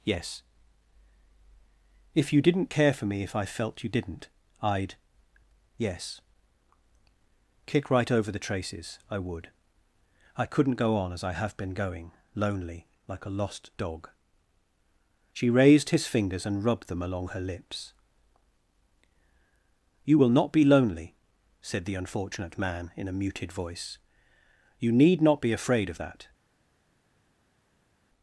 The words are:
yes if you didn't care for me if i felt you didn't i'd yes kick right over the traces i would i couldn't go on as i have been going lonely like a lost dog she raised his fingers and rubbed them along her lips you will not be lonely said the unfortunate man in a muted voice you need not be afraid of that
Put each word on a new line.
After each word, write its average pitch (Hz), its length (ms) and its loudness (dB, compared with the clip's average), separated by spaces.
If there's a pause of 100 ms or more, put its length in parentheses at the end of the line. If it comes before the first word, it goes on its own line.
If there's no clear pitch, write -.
yes - 380 -6 (1700)
if 151 180 2
you 143 80 6
didn't 175 260 2
care 147 260 2
for 107 120 -6
me 101 180 -2
if - 120 -8
i 104 100 0
felt - 380 -6
you 113 60 -6
didn't 98 400 -4 (320)
i'd 98 340 -2 (800)
yes - 440 -6 (1400)
kick - 240 -2
right 123 220 2
over 110 200 2
the 95 80 -8
traces 92 600 -8 (100)
i 104 100 -6
would 90 320 -10 (840)
i 120 100 -2
couldn't 131 300 2
go 113 220 2
on 90 160 -2
as 87 100 -10
i 92 100 -4
have 101 240 -6
been 92 160 -8
going 87 380 -8 (240)
lonely 95 520 -4 (200)
like 95 180 -10
a 98 100 -8
lost - 420 -6
dog 82 320 -8 (1200)
she 120 160 0
raised 139 400 8
his - 180 0
fingers 95 380 -2
and 101 180 -2
rubbed 117 240 -2
them 90 140 -6
along 90 280 -6
her 95 120 -10
lips - 520 -12 (2000)
you 147 160 6
will 131 120 8
not 135 220 4
be 156 120 4
lonely 113 520 4 (460)
said 95 240 -6
the 98 100 -6
unfortunate 92 640 -8
man 87 380 -6
in 98 120 -8
a 92 40 -6
muted 95 400 -6
voice 87 460 -10 (840)
you 117 120 0
need 147 300 6
not 151 200 4
be 117 100 0
afraid 107 380 0
of 82 100 -12
that - 300 -12 (2000)